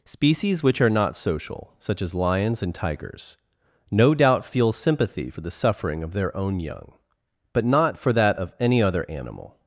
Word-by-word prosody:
Species 160 +4 +1
which 130 -1 +3
are 120 - +6
not 105 -3 +1
social, - - -6
such - - -5
as 90 -1 -5
lions 95 +5 0
and 90 -3 -3
tigers, - - -8 0.5
no 120 +9 +5
doubt 140 -4 +4
feel 120 -3 +1
sympathy 120 - -1
for 65 - -12
the - - -8
suffering 75 +1 -2
of 80 - -9
their 95 -2 -3
own 95 -1 -3
young, 80 -4 -10 0.6
but 120 - +1
not 155 +6 +3
for 125 - +1
that 105 -3 +3
of 95 -2 -7
any 120 -1 +3
other 95 -4 -1
animal. 70 -7 -12
110 Hz, 180 wpm, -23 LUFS, 90-125 Hz, 0.6 s, are